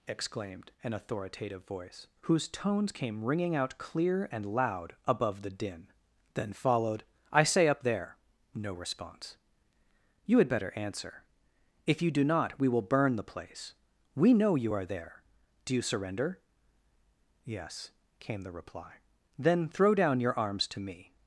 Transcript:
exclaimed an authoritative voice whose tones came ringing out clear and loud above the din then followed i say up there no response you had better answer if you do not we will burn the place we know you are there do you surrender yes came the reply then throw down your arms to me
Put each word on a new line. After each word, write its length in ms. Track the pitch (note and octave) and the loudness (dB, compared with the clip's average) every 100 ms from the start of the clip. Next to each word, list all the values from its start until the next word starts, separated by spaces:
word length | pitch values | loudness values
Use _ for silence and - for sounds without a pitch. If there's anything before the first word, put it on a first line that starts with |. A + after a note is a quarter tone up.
| - | -8
exclaimed 640 | G#2+ - B2 G2+ F#2 - _ | -8 -6 -6 -8 -10 -16 _
an 100 | B2 | -6
authoritative 720 | G#2+ - G#2+ F#2+ - G#2 F#2+ | -6 -4 -6 -6 -8 -8 -8
voice 420 | - F#2+ F2+ - - _ | -8 -8 -8 -16 -20 _
whose 260 | - E3 - | 2 2 2
tones 440 | - G3+ G3+ G#3 | -4 -2 0 -2
came 340 | - B2 G#2+ | -2 -6 -2
ringing 300 | A2 D#3+ F3 | 0 0 0
out 220 | D#3 C3 - | 0 -2 -4
clear 520 | - E3 F3+ F#3 G3+ | -6 0 0 0 -2
and 140 | A#2 | -6
loud 500 | G2+ A2+ B2 F#2 E2 - | -2 0 0 -2 -10 -6
above 360 | - A#2 A2 G2 | -2 0 0 -2
the 80 | G2+ | -10
din 380 | G2 G#2 E2+ F#2+ _ _ _ _ | -6 -8 -8 -20 _ _ _ _
then 200 | - G#2+ | -8 -6
followed 500 | G2 C3 A#2+ A2+ A2 - _ _ | -2 2 2 2 -4 -8 _ _
i 120 | D3+ | 4
say 240 | D3+ G3 D#3+ | 4 4 4
up 160 | C#3+ | 4
there 340 | B2 G#2+ E2 - _ _ _ | 0 -2 -6 -14 _ _ _
no 200 | A2+ G#2 | -8 -6
response 640 | F2 F2 - E2+ - - - _ _ _ _ _ _ _ _ | -8 -8 -10 -12 -14 -20 -20 _ _ _ _ _ _ _ _
you 120 | - B3 | 2 4
had 120 | D3 | 4
better 240 | A#2 F#2 | 2 -2
answer 480 | G#2+ G#2 - F2 - _ _ _ _ _ _ | -6 -6 -8 -12 -16 _ _ _ _ _ _
if 160 | - D3+ | -2 2
you 100 | E3+ | 2
do 120 | C#3+ | 2
not 340 | C#3+ E3 G#2+ - | 4 2 0 0
we 80 | C3+ | 2
will 140 | A#2+ | 2
burn 340 | G#2 C3+ C#3 | 2 4 4
the 80 | A2+ | 2
place 500 | - F2 E2+ - - - _ _ _ | -4 -12 -12 -16 -16 -18 _ _ _
we 180 | - G#3 | 4 6
know 220 | A3+ G#3+ | 8 6
you 180 | D#3 A2+ | 2 0
are 140 | G#2 F#2 | -2 -4
there 380 | F#2+ E2 - _ _ _ _ - | -8 -8 -18 _ _ _ _ -2
do 80 | |
you 80 | B2+ | -2
surrender 580 | - A2 F#2+ G2 D3+ F#3+ _ _ _ _ _ _ _ _ _ _ | 0 -4 -4 -2 -4 -4 _ _ _ _ _ _ _ _ _ _
yes 480 | - G#2 D#2 - - _ _ _ | -10 -10 -10 -14 -16 _ _ _
came 220 | - G#2 | -8 -8
the 100 | F#2 | -8
reply 460 | E2+ - F2 E2+ - _ _ _ - | -12 -12 -14 -14 -20 _ _ _ 0
then 300 | C#3 F3 D#3+ | 2 2 0
throw 260 | - G3+ | 4 4
down 260 | G3+ E3 B2+ | 6 4 4
your 180 | B2 B2 | 2 0
arms 300 | G#2+ G2 - | -2 -2 -4
to 120 | - | -6
me 320 | G2 F2+ G2 _ | -8 -10 -18 _